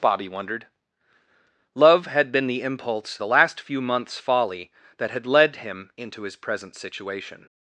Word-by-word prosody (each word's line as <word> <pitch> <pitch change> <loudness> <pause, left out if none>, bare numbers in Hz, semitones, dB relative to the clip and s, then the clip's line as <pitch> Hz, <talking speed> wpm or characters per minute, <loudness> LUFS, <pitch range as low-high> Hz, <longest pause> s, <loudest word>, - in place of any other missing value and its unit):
Bobby 100 - +1
wondered. 95 +1 -8 1.1
Love 170 +3 +7
had 145 -3 +1
been 135 -1 +2
the 125 +1 -4
impulse 120 -5 -6
the - - -7
last 165 0 +5
few 140 -2 -6
months' 125 -1 -4
folly 115 -9 -1 0.3
that 115 - -4
had 125 -1 -7
led 150 +2 +5
him 95 -4 -12
into 110 -2 -13
his 100 -1 -10
present - - -8
situation. 100 -1 -11
125 Hz, 155 wpm, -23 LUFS, 100-135 Hz, 1.1 s, Love